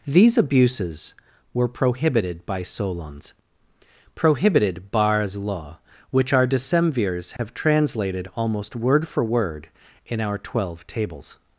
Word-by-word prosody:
These 210 - +7
abuses 125 - +2 0.4
were 125 0 +1
prohibited 120 - -1
by 95 -1 -4
Solon's: 85 -7 -5 0.8
prohibited 130 - +2
bars 105 -2 +1
law, 95 -7 -6 0.3
which 130 +1 +1
our 130 -1 +5
Decemvirs 130 - +1
have 120 -1 -7
translated 110 - 0
almost 110 -2 -3
word 135 +7 +2
for - - -1
word 95 -10 -2 0.4
in 115 -2 -4
our 105 -1 -2
Twelve 90 -9 -5
Tables. 95 - -6
110 Hz, 115 wpm, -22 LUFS, 95-130 Hz, 0.8 s, These